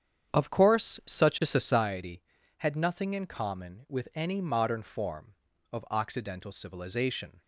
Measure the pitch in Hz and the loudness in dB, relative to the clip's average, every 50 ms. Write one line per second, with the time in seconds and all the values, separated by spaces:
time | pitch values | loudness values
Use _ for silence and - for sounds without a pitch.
0 | _ _ _ _ _ _ - 151 143 - - - 190 208 226 220 - - - - | _ _ _ _ _ _ 0 0 0 0 4 6 6 6 6 6 6 4 4 4
1 | _ - - - 160 160 - - 165 - - 131 - - 131 117 110 104 98 92 | _ -4 2 4 4 4 4 2 -2 2 2 2 2 4 2 2 2 0 -4 -6
2 | 90 90 87 85 _ _ _ _ _ _ _ _ - 156 143 156 165 175 170 - | -8 -10 -12 -12 _ _ _ _ _ _ _ _ -4 -2 0 0 -2 -2 -2 -2
3 | 196 196 196 196 190 180 - - 113 101 95 90 90 90 90 104 131 _ 143 127 | -4 -4 -4 -6 -6 -8 -6 -4 -4 -4 -4 -6 -8 -12 -14 -16 -14 _ -6 -6
4 | 120 - _ 156 160 175 190 202 185 156 123 117 113 113 117 113 104 - - 117 | -6 -4 _ -6 -4 -2 -2 -2 -2 0 2 2 2 2 0 -4 -6 -8 -6 -4
5 | 104 90 78 78 - - _ _ _ _ _ _ _ _ - 117 - - 110 107 | -4 -4 -4 -8 -14 -18 _ _ _ _ _ _ _ _ -10 -10 -8 -2 -2 -2
6 | 107 - - 131 107 101 92 92 - 101 98 - - 90 87 90 90 95 101 120 | -2 -2 -6 -6 -6 -6 -10 -8 -10 -12 -10 -10 -12 -10 -10 -10 -8 -4 -2 -2
7 | 123 131 123 - 101 85 - - _ | -2 -2 -2 -6 -10 -12 -16 -20 _